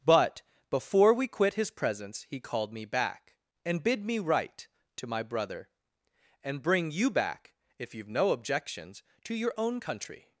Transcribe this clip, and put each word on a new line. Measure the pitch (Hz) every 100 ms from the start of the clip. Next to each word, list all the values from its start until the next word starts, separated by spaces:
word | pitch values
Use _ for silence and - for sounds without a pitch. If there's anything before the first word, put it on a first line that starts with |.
But, | 135 160 120 - _ _ _
before | 135 - 196 208
we | 233 262
quit | - 202
his | 208 214
presence, | - 123 104 101 107
he | - -
called | - 113 107
me | 113
back, | 107 127 113 - _ _ _ _
and | 170 175
bid | 170 247
me | 202 226
write | 165 147 85 - - _ _ -
to | 120
my | 113
brother, | 113 117 101 87 95 _ _ _ _ _ _ _
and | 139 139
bring | 139 185 160
you | 151 247
back, | 156 95 - - _ _ _
if | 123
you've | 110 104
no | 113 196
objections, | 131 110 139 - - 85 98 _ _
to | -
your | 226 233 -
own | 226 247
country. | - 110 - - _ _